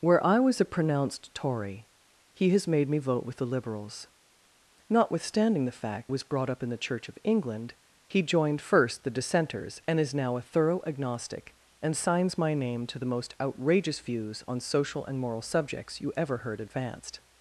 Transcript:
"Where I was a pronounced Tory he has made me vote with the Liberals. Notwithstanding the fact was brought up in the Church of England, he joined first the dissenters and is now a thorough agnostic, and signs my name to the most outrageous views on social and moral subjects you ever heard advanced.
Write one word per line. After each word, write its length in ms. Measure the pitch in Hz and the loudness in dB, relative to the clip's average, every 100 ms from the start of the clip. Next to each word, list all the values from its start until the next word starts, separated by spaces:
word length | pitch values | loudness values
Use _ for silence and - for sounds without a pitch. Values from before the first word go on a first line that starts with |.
"Where 240 | 165 175 | 6 6
I 140 | 170 220 | 6 6
was 200 | 262 247 | 4 4
a 60 | |
pronounced 640 | 185 - 156 143 139 - - | 2 2 2 2 0 -4 -12
Tory 500 | - 147 117 101 98 - _ _ _ _ | -6 -4 -2 -6 -10 -16 _ _ _ _
he 160 | - 185 | 2 4
has 180 | 196 175 | 4 4
made 220 | 156 143 | 2 4
me 80 | 151 | 0
vote 260 | 131 123 | 0 -2
with 120 | 120 | -2
the 100 | - | -6
Liberals. 640 | 127 127 120 107 104 - - _ _ _ _ _ _ _ _ | -2 -2 -4 -8 -8 -14 -18 _ _ _ _ _ _ _ _
Notwithstanding 760 | 226 214 165 - 214 220 185 | 2 2 0 -2 2 2 2
the 140 | 127 - | 0 -2
fact 320 | 113 104 - | -6 -6 -6
was 180 | 135 | -6
brought 260 | - 139 131 | -2 -2 -2
up 120 | 127 | -4
in 60 | 123 | -4
the 80 | 117 | -6
Church 320 | - 120 - | -4 -6 -6
of 100 | - | -6
England, 480 | - 220 131 110 120 - _ _ _ | 0 0 0 -6 -8 -14 _ _ _
he 160 | 196 | 0
joined 380 | 156 170 151 147 | 4 2 4 0
first 440 | - 190 117 - | 4 4 4 0
the 60 | 135 | -4
dissenters 680 | 117 - 175 160 104 - - - | -4 0 0 0 -4 -8 -8 -2
and 100 | 165 | 0
is 160 | 147 | 0
now 220 | 139 127 123 | 0 0 -2
a 60 | |
thorough 400 | - 170 156 180 - | 0 2 2 2 -4
agnostic, 680 | 135 131 120 - - - _ _ _ | -4 -4 -4 -6 -12 -12 _ _ _
and 160 | 156 151 | -2 0
signs 400 | - 175 185 175 | 0 2 2 2
my 160 | 160 | 0
name 340 | 151 127 120 120 | 0 -2 -4 -6
to 100 | 127 | -6
the 80 | 127 | -2
most 280 | 123 120 - | -2 -4 -6
outrageous 600 | 135 - 131 185 160 143 | -6 -2 2 2 2 -6
views 440 | - 117 107 107 - | -6 -4 -4 -8 -6
on 140 | 123 | -6
social 460 | - 147 143 147 - | 0 0 0 -6 -6
and 120 | 135 | -6
moral 240 | 123 113 | -4 -6
subjects 600 | - 165 147 - - - | -2 -2 -2 -8 -10 -8
you 100 | 139 - | -6 -4
ever 200 | 131 123 | -2 -4
heard 220 | 117 107 | -4 -8
advanced. 640 | 104 135 127 - - - _ _ | -6 -6 -6 -8 -14 -18 _ _